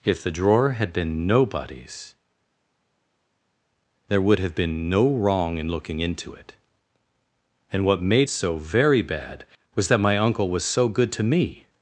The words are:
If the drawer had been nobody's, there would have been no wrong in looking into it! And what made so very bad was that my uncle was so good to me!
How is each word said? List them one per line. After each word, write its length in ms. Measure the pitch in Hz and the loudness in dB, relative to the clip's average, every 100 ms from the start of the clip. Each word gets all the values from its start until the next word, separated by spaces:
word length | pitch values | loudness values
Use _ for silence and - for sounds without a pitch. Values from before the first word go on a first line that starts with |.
If 200 | - 90 | 0 -2
the 80 | 92 | -4
drawer 400 | 80 98 110 135 | 0 4 4 2
had 220 | 117 101 | -2 -4
been 340 | 90 82 80 87 | -2 -4 -2 2
nobody's, 880 | 117 135 78 65 65 64 - - _ _ _ _ _ _ _ _ _ _ _ _ _ _ _ _ _ _ _ _ | 2 2 -2 -8 -16 -16 -18 -18 _ _ _ _ _ _ _ _ _ _ _ _ _ _ _ _ _ _ _ _
there 140 | 101 | 0
would 180 | 95 101 | 4 2
have 160 | 95 82 | 2 -2
been 340 | 85 80 82 | -2 -2 0
no 180 | 95 131 | 2 2
wrong 500 | 135 101 95 85 82 | 2 2 2 0 -2
in 120 | 80 | -4
looking 300 | 82 - 80 | -6 -6 -4
into 340 | 85 85 - | -4 -4 -10
it! 200 | 65 - _ _ _ _ _ _ _ _ _ _ _ _ | -16 -20 _ _ _ _ _ _ _ _ _ _ _ _
And 140 | 98 98 | 0 2
what 160 | 95 | 2
made 260 | 92 113 139 | 2 2 2
so 300 | - 90 80 | -2 -4 -4
very 440 | 78 107 147 131 | -2 0 2 2
bad 440 | 76 78 - - - _ _ | 0 -6 -8 -16 -18 _ _
was 140 | - 98 | -4 2
that 120 | 113 | 4
my 180 | 101 101 | 4 2
uncle 320 | 113 107 95 | 0 0 -2
was 160 | 90 | -2
so 240 | - - 120 | -2 0 0
good 220 | 101 120 | 0 -2
to 100 | - | 0
me! 440 | 110 170 156 - _ _ | 0 0 -2 -6 _ _